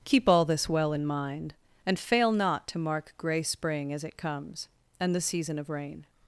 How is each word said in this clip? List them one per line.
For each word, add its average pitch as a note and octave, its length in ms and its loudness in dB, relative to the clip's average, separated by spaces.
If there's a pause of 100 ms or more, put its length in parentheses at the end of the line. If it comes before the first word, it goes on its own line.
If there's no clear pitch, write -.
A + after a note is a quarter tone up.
Keep - 220 4
all E3+ 180 8
this D#3 220 0
well D#3 260 2
in D3 140 -2
mind, D3 480 -4 (320)
and F#3+ 120 2
fail A#3 340 2
not F#3+ 360 0
to F3 100 -6
mark D#3 380 -4
grey D#3+ 260 -2
spring D3 500 -4
as D3 100 -6
it - 140 -12
comes D3 520 -8 (320)
and F3+ 140 2
the F3+ 60 0
season E3 380 -4
of D3 100 -8
rain. D3 360 -8 (220)